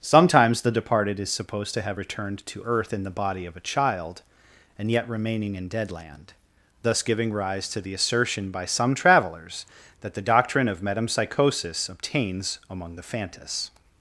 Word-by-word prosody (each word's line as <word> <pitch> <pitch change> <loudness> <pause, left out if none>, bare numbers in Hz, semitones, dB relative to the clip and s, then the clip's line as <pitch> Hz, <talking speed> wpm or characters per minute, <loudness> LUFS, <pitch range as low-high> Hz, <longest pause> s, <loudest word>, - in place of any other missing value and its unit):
Sometimes 120 -8 +7
the 120 - +2
departed 105 -3 0
is 100 -1 -3
supposed 105 0 -4
to 120 - -1
have 100 -1 -5
returned 100 0 -8
to - - -10
earth 115 -1 -1
in 105 -3 -3
the 95 - -7
body 95 -1 -4
of 90 -1 -13
a, - - -14
child, 90 -8 -1 0.6
and 105 +3 -2
yet 120 0 +1
remaining 110 -3 -3
in 90 -1 -9
Deadland, 85 -8 -8 0.5
thus 115 -1 +2
giving 115 -1 0
rise 95 -2 -3
to 110 - -4
the 95 0 -9
assertion 105 -1 +1
by 90 -1 -6
some 120 +7 +2
travelers 90 - +4 0.3
that - - -10
the - - -6
doctrine 135 -4 +4
of 95 -5 -4
metempsychosis 110 - 0
obtains 95 - -3
among 85 -3 -11
the 90 - -14
Fantis. - - -6
100 Hz, 165 wpm, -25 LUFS, 95-115 Hz, 0.6 s, Sometimes